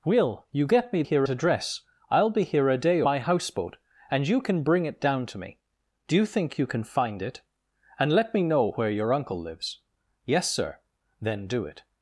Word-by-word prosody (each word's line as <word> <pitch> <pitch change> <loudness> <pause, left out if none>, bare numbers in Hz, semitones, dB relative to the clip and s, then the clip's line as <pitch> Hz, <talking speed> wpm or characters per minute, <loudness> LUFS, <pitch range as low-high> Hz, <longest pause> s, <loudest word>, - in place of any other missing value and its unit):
"Will, 210 +10 +2
you 145 0 +1
get 245 +6 +3
me 175 -6 +1
here 140 -2 +2
address. 135 +7 0 0.3
I'll 215 - +5
be 215 -2 +1
here 140 -5 +2
a 130 - +3
day 170 +4 +3
my 140 -1 +3
houseboat, 175 +5 -2 0.3
and 135 +1 +1
you 245 +6 +3
can 185 - -1
bring 165 +2 +3
it 145 - -7
down 135 -3 +1
to - - -12
me. - - -13 0.5
Do 160 - +3
you 210 - +6
think 175 -10 -3
you 140 - +1
can 115 -3 -4
find 105 -3 -2
it, - - -8 0.6
and 135 +3 +3
let 225 +5 +3
me 205 - +3
know 160 -3 +2
where 115 -2 -1
your 105 +3 0
uncle 130 -10 -2
lives?" 80 -1 -8 0.4
"Yes, - - +2
sir." - - -2 0.4
"Then 105 -3 -4
do 120 -1 -2
it." - - -15
145 Hz, 205 wpm, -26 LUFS, 125-175 Hz, 0.6 s, you